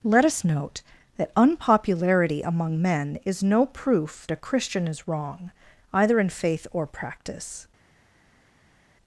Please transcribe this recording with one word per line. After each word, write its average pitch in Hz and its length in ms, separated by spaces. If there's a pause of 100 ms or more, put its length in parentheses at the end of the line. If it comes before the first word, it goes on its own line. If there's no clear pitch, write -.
Let 233 220
us - 180
note, 147 380 (360)
that - 180
unpopularity 185 1040
among 165 400
men 151 420
is 190 200
no 214 240
proof - 640
a 156 60
Christian 202 500
is 156 220
wrong, 156 420 (440)
either 214 260
in 190 80
faith 165 440
or 160 140
practice. - 800 (1400)